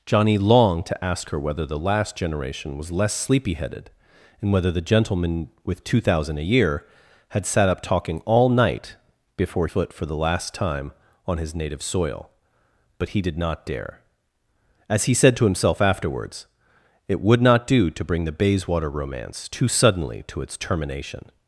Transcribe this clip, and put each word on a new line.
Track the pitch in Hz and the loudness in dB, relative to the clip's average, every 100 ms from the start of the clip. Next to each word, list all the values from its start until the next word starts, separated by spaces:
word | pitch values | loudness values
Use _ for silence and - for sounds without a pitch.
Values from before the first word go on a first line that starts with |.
Johnny | - 107 107 104 | 2 2 4 2
longed | 101 123 110 85 - | 6 6 6 2 -4
to | - | -6
ask | 90 85 - | -4 -6 -6
her | 78 | -6
whether | 71 76 | -4 -4
the | 73 76 | -4 -4
last | 90 104 101 | -2 -2 -2
generation | - 87 76 67 - 73 71 | -4 -6 -4 -6 -8 -10 -10
was | 80 | -6
less | 87 104 | -2 -2
sleepy | - - 135 110 | -2 0 0 0
headed, | 78 65 53 - _ _ _ _ _ | -6 -6 -10 -16 _ _ _ _ _
and | 101 | 0
whether | 98 87 | 2 2
the | 85 | -2
gentleman | 82 110 113 92 85 82 80 _ | 2 2 2 0 0 -2 -6 _
with | - 90 | -8 -6
two | - 123 | 0 2
thousand | 104 85 76 73 | 2 0 0 -4
a | |
year | 80 127 90 73 - _ _ _ _ | 0 2 2 -2 -8 _ _ _ _
had | 107 | -6
sat | 92 113 95 | -2 2 2
up | 87 | 0
talking | - 90 - 80 | 0 -2 -2 -8
all | - 113 127 | 2 4 4
night | 123 107 60 - - _ _ _ - | 4 2 -2 -10 -20 _ _ _ -4
before | 90 95 82 | -4 -2 -2
foot | 95 87 | -2 -4
for | - 78 | -6 -6
the | 76 | -2
last | 80 87 - | -2 -2 -6
time | - 92 71 71 - _ _ - | -6 -4 -4 -8 -14 _ _ -6
on | 85 | -4
his | 80 | -4
native | 82 78 73 | -6 -6 -6
soil; | - 95 78 50 - _ _ _ _ _ _ _ | -4 -2 -2 -4 -14 _ _ _ _ _ _ _
but | 87 | -2
he | 107 | -2
did | 90 78 | -2 -2
not | 85 78 - | -4 -4 -6
dare. | 64 50 - _ _ _ _ _ _ _ _ _ | -8 -8 -14 _ _ _ _ _ _ _ _ _
As | 107 | 0
he | - | 2
said | 123 131 123 | 6 6 6
to | 110 | 2
himself | 92 98 80 | 4 2 4
afterwards, | 98 92 82 64 50 - - _ _ _ _ _ - | 2 2 -4 -6 -8 -14 -20 _ _ _ _ _ -4
"It | 98 | -2
would | 101 120 | 4 6
not | 123 117 - | 6 4 4
do | 131 85 | 2 2
to | - | -2
bring | 80 85 82 | -4 -2 -2
the | |
Bayswater | 78 101 98 90 85 76 | 0 2 2 0 -2 -2
romance | 73 69 65 50 - - | -4 -6 -8 -10 -14 -14
too | - 123 | -2 0
suddenly | - 120 92 69 52 - | 4 4 4 -4 -6 -10
to | - | -10
its | 67 - | -10 -10
termination!" | - 87 71 69 - - - _ | -4 -4 -2 -8 -10 -14 -18 _